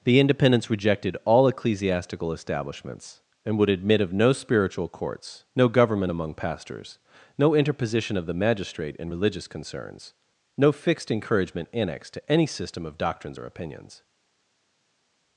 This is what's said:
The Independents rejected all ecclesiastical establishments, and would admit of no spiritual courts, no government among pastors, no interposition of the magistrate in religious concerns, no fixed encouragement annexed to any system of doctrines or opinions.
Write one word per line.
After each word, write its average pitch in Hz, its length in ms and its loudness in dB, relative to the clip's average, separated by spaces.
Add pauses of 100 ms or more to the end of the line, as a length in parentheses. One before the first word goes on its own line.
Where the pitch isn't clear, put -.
The 127 160 6
Independents 135 520 4
rejected 101 440 0 (100)
all 123 220 6
ecclesiastical 92 840 -2
establishments, 69 880 -10 (240)
and 110 140 -2
would 104 100 6
admit 101 320 4
of 90 100 0
no 110 220 4
spiritual 98 560 0
courts, - 540 -10 (120)
no 127 120 6
government 110 440 2
among 82 260 -6
pastors, - 640 -10 (380)
no 151 160 2
interposition 123 640 0
of 87 100 -2
the 85 80 -4
magistrate 90 600 -2
in 85 160 -8
religious 87 380 -2
concerns, 58 680 -14 (420)
no 143 160 4
fixed - 400 -2
encouragement 98 600 -2
annexed 90 400 -4
to - 180 -10
any 160 140 4
system 87 400 -8
of 78 140 -12
doctrines 78 400 -6
or 60 80 -12
opinions. - 580 -14 (1300)